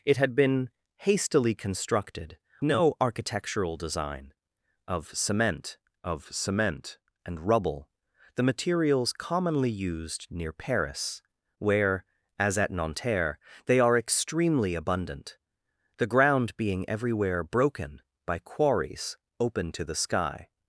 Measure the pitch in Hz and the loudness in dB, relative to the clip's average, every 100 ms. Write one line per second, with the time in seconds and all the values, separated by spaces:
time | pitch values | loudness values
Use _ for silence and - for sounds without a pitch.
0 | - 131 135 123 135 135 127 _ _ _ | 2 4 4 4 4 4 0 _ _ _
1 | - 202 - 147 117 104 101 95 - 110 | 0 2 4 4 4 0 -2 -4 0 -2
2 | 92 - 78 - _ _ 147 113 147 - | -2 -12 -12 -16 _ _ 0 4 4 4
3 | 127 - 110 107 - 110 87 80 80 85 | 0 0 -4 -6 -4 -2 -2 -4 -6 -4
4 | 73 69 69 _ _ _ _ _ - 87 | -4 -8 -14 _ _ _ _ _ -6 -6
5 | 76 - - 104 113 76 - - _ _ | -6 -6 -2 0 0 -2 -10 -18 _ _
6 | 92 78 - - - 98 107 71 - - | -6 -6 -6 -6 -2 0 0 -2 -12 -20
7 | _ _ - 85 87 113 85 73 - _ | _ _ -10 -6 0 2 0 -6 -12 _
8 | _ _ _ - 127 - 180 170 156 139 | _ _ _ 0 0 0 -2 0 2 2
9 | 120 - - 170 175 151 127 104 95 82 | 0 -6 -4 -2 0 0 0 -2 -4 -4
10 | 80 - - 87 80 - - 117 71 - | -8 -10 -10 -8 -8 -8 -2 -2 -2 -4
11 | - - _ _ _ _ 104 104 98 95 | -8 -10 _ _ _ _ 2 4 2 0
12 | _ _ _ - 101 98 98 90 80 78 | _ _ _ -2 0 2 -2 -2 -4 -4
13 | 120 101 80 73 - - - 127 120 120 | -2 0 -2 -4 -16 -12 2 4 6 4
14 | - - - 160 170 151 98 82 80 90 | 2 -2 -2 0 2 2 2 0 0 -2
15 | 82 71 - - _ _ _ _ _ - | -2 -8 -14 -20 _ _ _ _ _ -4
16 | 117 123 139 139 117 - 107 92 - 107 | 2 4 6 4 0 -2 -2 0 -2 -4
17 | 120 110 98 87 82 113 139 - 78 69 | -2 0 0 0 0 2 2 0 -10 -12
18 | _ _ - 85 - - 147 107 67 60 | _ _ -6 -6 -6 0 2 4 0 -6
19 | - - _ _ 120 110 85 - 80 78 | -12 -12 _ _ 0 0 -4 -6 -6 -4
20 | - 101 80 71 - _ | -2 0 -2 -4 -18 _